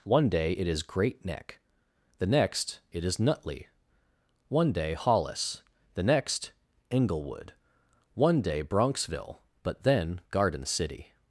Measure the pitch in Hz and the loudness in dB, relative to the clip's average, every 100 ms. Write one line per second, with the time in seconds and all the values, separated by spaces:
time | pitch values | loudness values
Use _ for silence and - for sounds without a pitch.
0 | - 135 135 85 80 92 87 78 - 92 | 4 4 4 2 0 0 0 -2 -2 0
1 | 113 - 92 80 - - _ _ _ _ | 0 -2 -10 -10 -12 -20 _ _ _ _
2 | _ _ 92 139 98 - - - _ 87 | _ _ 2 2 2 -2 -8 -10 _ -6
3 | 90 90 117 - - 67 - _ _ _ | -4 0 0 0 -6 -10 -14 _ _ _
4 | _ _ _ _ _ 139 165 85 78 80 | _ _ _ _ _ 0 2 0 -2 -2
5 | - 107 69 - - - _ _ _ - | 2 2 0 -6 -8 -8 _ _ _ -2
6 | 95 147 - - - _ _ _ _ 127 | 2 2 0 -8 -8 _ _ _ _ 0
7 | 117 80 71 50 - _ _ _ _ _ | 2 0 -4 -10 -14 _ _ _ _ _
8 | _ - 156 165 95 76 73 98 127 - | _ 2 4 4 2 -4 0 2 2 0
9 | - 78 - - _ _ 90 - - 135 | -6 -6 -10 -16 _ _ -6 0 2 2
10 | 82 90 _ 95 101 73 67 - 78 71 | 0 -6 _ 2 2 0 -4 -2 -4 -6
11 | - _ _ | -16 _ _